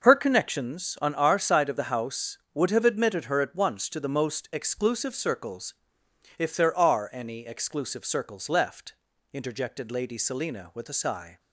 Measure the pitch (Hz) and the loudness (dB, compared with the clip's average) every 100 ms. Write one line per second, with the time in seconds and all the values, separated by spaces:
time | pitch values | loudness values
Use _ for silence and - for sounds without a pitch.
0 | 233 269 277 254 - - 120 165 - - | 8 8 6 2 2 -6 -6 -6 -8 -2
1 | 147 139 147 190 - 165 143 131 120 120 | -2 2 4 4 4 2 2 -2 -2 -2
2 | 123 - - - _ 143 175 220 240 208 | -2 -6 -8 -10 _ 0 2 4 4 4
3 | 226 190 120 139 139 170 190 101 - 160 | 0 0 -2 0 0 0 0 0 -6 -4
4 | 135 143 151 - - 156 - - 214 240 | -2 0 0 -2 -6 -6 -6 0 0 0
5 | 269 - 175 127 113 92 - _ _ _ | -4 -2 -2 -2 -6 -10 -12 _ _ _
6 | _ _ _ - 160 - 165 170 170 113 | _ _ _ -4 -4 2 2 6 4 4
7 | 104 127 117 113 117 113 - 147 127 120 | 0 -8 -8 -10 -10 -6 -4 -2 -4 -4
8 | - 147 - 98 - 170 113 - - _ | -2 -2 -4 -8 0 2 2 -4 -20 _
9 | _ _ _ 139 123 117 120 - 113 123 | _ _ _ -10 -8 -4 -6 -4 -6 -4
10 | 123 117 - 131 165 110 87 117 - - | -4 -2 -2 -2 -4 -6 -10 -12 -6 -2
11 | 143 95 85 87 _ | -2 -4 -10 -20 _